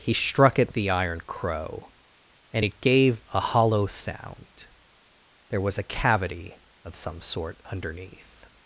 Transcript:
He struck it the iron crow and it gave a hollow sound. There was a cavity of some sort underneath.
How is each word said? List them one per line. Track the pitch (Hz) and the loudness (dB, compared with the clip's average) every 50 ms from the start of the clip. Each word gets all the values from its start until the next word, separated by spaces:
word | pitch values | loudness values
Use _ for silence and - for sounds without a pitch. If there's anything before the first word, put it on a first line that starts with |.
| - | 0
He | - 113 | 0 0
struck | - - - - - 139 131 - | 0 0 0 4 6 6 6 6
it | - 120 - - | 4 2 2 0
the | 117 101 98 | -2 0 0
iron | 92 90 92 85 85 82 - | 0 0 0 -2 -4 -8 -8
crow | - - - - 87 80 80 80 87 - - - - _ _ _ _ _ _ _ _ _ _ _ _ | -12 -10 -6 -4 -4 -4 -4 -6 -8 -10 -12 -14 -18 _ _ _ _ _ _ _ _ _ _ _ _
and | - 113 110 | -2 0 0
it | 101 - - | 0 -4 0
gave | - 127 127 135 135 131 117 110 - - - | 2 4 6 6 6 4 2 0 -8 -4 -2
a | 98 | -2
hollow | - - - 117 113 113 110 104 101 | -2 2 2 4 4 4 4 2 2
sound. | 95 - - - - 85 - - - - - - _ _ - - - _ _ _ _ _ _ _ _ _ _ _ _ _ _ _ _ | 0 -2 -4 -4 -6 -8 -10 -14 -16 -16 -16 -20 _ _ -20 -20 -20 _ _ _ _ _ _ _ _ _ _ _ _ _ _ _ _
There | - 98 | -2 0
was | 95 98 - | 0 0 -2
a | - | -2
cavity | 98 - - - - 127 113 101 95 87 78 85 92 - - - _ _ _ _ | -6 -6 -6 0 2 4 4 4 2 -4 -6 -10 -12 -16 -18 -20 _ _ _ _
of | _ 85 80 | _ -8 -6
some | - - - 82 85 | -4 -4 -4 -6 -8
sort | - - - 95 82 82 87 - _ - | -6 -4 -4 -4 -6 -6 -10 -12 _ -10
underneath. | 101 92 85 82 80 87 92 98 - - - - - - - - _ _ _ | -8 -8 -8 -8 -10 -10 -14 -16 -18 -20 -20 -20 -20 -20 -20 -20 _ _ _